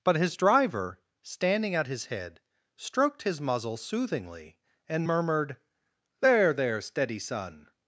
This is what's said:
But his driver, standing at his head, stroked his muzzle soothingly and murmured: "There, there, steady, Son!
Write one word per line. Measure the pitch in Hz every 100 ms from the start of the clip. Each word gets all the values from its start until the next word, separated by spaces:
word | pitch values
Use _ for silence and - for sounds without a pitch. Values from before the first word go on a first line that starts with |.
But | -
his | 160 175
driver, | - 190 254 254 113 92 90 _ _
standing | - - 185 208 214
at | 170 131
his | 127
head, | - 107 87 82 _ _ _
stroked | _ - - 285 285
his | 208 156
muzzle | 143 123 113 113
soothingly | - 220 247 151 90 85 78 _ _ _ -
and | 160 165
murmured: | 170 165 156 143 131 _ _ _ _ _ _
"There, | 262 233 180
there, | 139 127 110
steady, | - - 127 107
Son! | - 113 92 78 _ _